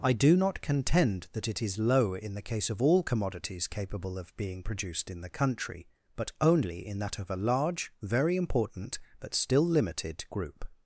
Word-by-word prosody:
I 130 -1 +5
do 140 +8 +7
not 190 +1 +2
contend 140 - +2
that 110 -1 -3
it 110 +2 -3
is 105 -3 -2
low 115 -3 +4
in 105 +2 -8
the 105 - -7
case 110 +1 -2
of 110 - -5
all 175 +7 +6
commodities 95 - -2
capable 95 -2 -6
of 90 -2 -11
being 95 -4 -6
produced 95 -5 -4
in 85 -2 -10
the 90 - -10
country, 130 +3 -2 0.3
but - - -4
only 150 - +4
in 105 -2 -7
that 105 0 -4
of 100 0 -8
a 95 - -2
large, 130 - 0
very 130 - +2
important, 140 - -2 0.2
but - - -7
still 140 +5 +4
limited 100 - 0
group. - - -7
110 Hz, 190 wpm, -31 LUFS, 95-140 Hz, 0.3 s, do